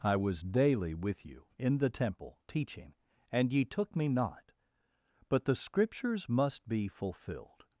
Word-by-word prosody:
I 100 -1 +4
was 95 -4 0
daily 100 - +3
with 95 +3 -4
you 65 -4 -17
in 130 +2 +3
the 140 -1 +3
temple 115 -4 -4
teaching, 150 -3 -5 0.4
and 125 +2 +3
ye 140 -1 +5
took 205 +5 -3
me 155 -3 +2
not: 125 -5 -1 0.8
but 135 - +2
the 135 - +4
scriptures 215 - 0
must 135 +2 +1
be 110 -2 -1
fulfilled." 95 -2 -9
125 Hz, 155 wpm, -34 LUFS, 100-140 Hz, 0.8 s, ye